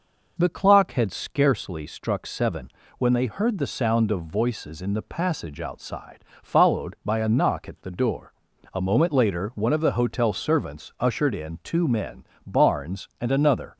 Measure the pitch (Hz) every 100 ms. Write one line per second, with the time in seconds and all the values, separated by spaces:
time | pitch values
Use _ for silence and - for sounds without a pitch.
0 | _ _ _ - 170 - 190 202 190 -
1 | 107 - - - 143 127 - 80 76 -
2 | - 98 - - 117 82 65 _ _ _
3 | 123 123 123 - 226 202 139 - 113 117
4 | 107 98 80 98 120 117 - 76 92 104
5 | - - 180 160 82 76 78 - - 73
6 | - - - - - 151 180 95 87 -
7 | - 110 110 123 165 82 - - 95 90
8 | 127 78 - _ _ _ - 95 92 113
9 | 165 143 110 87 101 - 110 151 156 117
10 | 123 - 117 98 - 156 82 76 - _
11 | 123 - 147 98 78 85 - 170 160 117
12 | 76 64 - _ - 104 147 78 73 95
13 | - _ 120 135 147 101 65